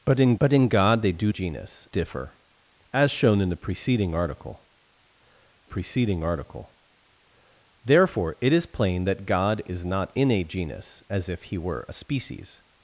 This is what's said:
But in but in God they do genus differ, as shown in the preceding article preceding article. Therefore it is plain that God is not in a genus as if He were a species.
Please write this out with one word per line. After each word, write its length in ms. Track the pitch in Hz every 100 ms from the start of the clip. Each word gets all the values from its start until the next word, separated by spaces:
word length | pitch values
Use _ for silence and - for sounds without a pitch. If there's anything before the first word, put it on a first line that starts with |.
But 140 | - 131
in 160 | 131 117
but 140 | 143
in 160 | 139 127
God 360 | 104 98 113
they 100 | 107
do 200 | 85 104
genus 600 | 101 90 69 - - -
differ, 420 | 92 82 - 65 _ _ _ _ _ _
as 180 | 127 143
shown 300 | - 123 101
in 100 | 92
the 60 | 87
preceding 580 | - 92 - 120 95
article 480 | 82 85 - 64 - _ _ _ _ _ _ _ _ _ _
preceding 580 | _ 101 87 127 117 87
article. 480 | 80 80 - - - _ _ _ _ _ _ _ _ _ _ _
Therefore 520 | 113 156 190 - 82 -
it 100 | 127
is 160 | 165 170
plain 380 | - 98 90
that 200 | 92 95
God 360 | 98 92 98 107
is 200 | - 90
not 260 | 87 95 90
in 160 | - 135
a 120 | 104
genus 600 | 82 92 80 52 - - _
as 200 | 98 92
if 140 | 85
He 120 | - 95
were 280 | 87 67 -
a 60 |
species. 720 | - - 139 - - - - _ _